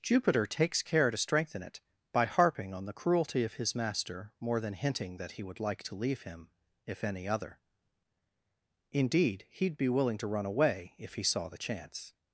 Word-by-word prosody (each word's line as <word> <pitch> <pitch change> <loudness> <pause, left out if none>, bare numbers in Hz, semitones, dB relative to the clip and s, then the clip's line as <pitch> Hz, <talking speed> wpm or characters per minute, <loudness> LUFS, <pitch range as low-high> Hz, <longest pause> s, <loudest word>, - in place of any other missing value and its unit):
Jupiter 240 - +4
takes 160 +10 +2
care 155 -7 +4
to 110 - -6
strengthen 150 - +1
it, 90 - -12 0.3
by 120 -1 +5
harping 160 - +3
on 95 +1 -8
the 105 +1 -10
cruelty 165 -7 +2
of 110 - -4
his 115 -2 -1
master 105 -3 -3
more 120 0 0
than 110 -2 -5
hinting 100 -7 -3
that 90 -1 -9
he 105 - -9
would 95 +3 -11
like 105 -2 -3
to - - -7
leave 125 +5 -2
him, 85 0 -14 0.4
if - - -7
any 95 -3 -4
other. 110 0 -3 1.3
Indeed 135 - +2
he'd 190 -5 -1
be 135 -3 +1
willing 125 -4 +2
to 110 - -4
run 105 -1 -2
away, 100 - +2
if - - -12
he - - -5
saw - - +2
the - - -15
chance. - - -7
115 Hz, 190 wpm, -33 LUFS, 100-140 Hz, 1.3 s, by